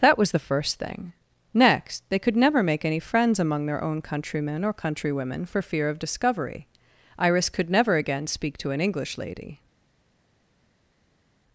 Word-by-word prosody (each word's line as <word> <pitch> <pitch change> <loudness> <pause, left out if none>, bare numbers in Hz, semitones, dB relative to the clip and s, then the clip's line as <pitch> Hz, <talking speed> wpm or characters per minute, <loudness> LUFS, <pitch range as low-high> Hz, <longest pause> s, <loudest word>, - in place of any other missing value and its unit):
That 300 +4 +8
was 205 -4 +4
the 170 - +2
first 140 0 -1
thing. 195 -3 -10 0.4
Next, 240 -1 +5
they 195 - +2
could 235 +3 0
never 260 0 +5
make 155 -4 0
any 160 -1 0
friends 230 +4 +2
among 150 -4 0
their 145 -1 -3
own 155 0 -3
countrymen 150 +2 -5
or 215 - 0
countrywomen 150 -3 -4
for 200 +3 -2
fear 155 -5 -2
of 150 +1 -5
discovery. 245 +10 -2 0.5
Iris 175 0 +4
could 180 -2 -3
never 205 -2 +4
again 145 -1 -2
speak 155 -1 -3
to 140 - -4
an 140 +3 -3
English 200 +3 -2
lady. - - -11
165 Hz, 160 wpm, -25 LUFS, 150-205 Hz, 0.5 s, That